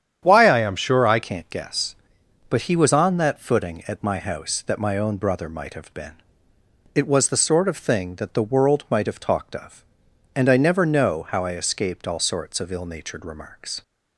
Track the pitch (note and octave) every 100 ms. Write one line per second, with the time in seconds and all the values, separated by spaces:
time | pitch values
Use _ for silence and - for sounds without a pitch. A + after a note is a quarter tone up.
0 | _ _ F3 G#3 A3 B2 G#2+ F#2+ - B2+
1 | A#2 A2+ - F2+ - F2 D#2 - - -
2 | _ _ _ _ - A#2+ - E3+ D3 D3
3 | F3+ F3+ D3+ - - A#2 F#2 E2 - G#2
4 | G#2 F#2 G2 E2 D#2 - - G#2+ G#2+ G2
5 | G#2+ G2+ G2+ F2+ D#2+ D#2+ C#2 - D2 -
6 | D2+ D#2+ _ _ _ _ _ _ _ C#3+
7 | C#3+ C#3 - C#3+ - D#3+ F#3+ D#3 - A2+
8 | F2+ F2+ G#2 - G#2+ C3 C3+ C#3+ - A2
9 | G#2 - - E2+ - - - - _ _
10 | _ _ _ C3+ C3 B2+ D3+ F3+ E3 D3+
11 | A#2+ D#2+ - G2 F2+ F2 - - G2 F2
12 | - E2 - F2+ D2+ - F2 F2+ F2 D#2+
13 | - D#2 F2 D#2 - - - - _ _
14 | _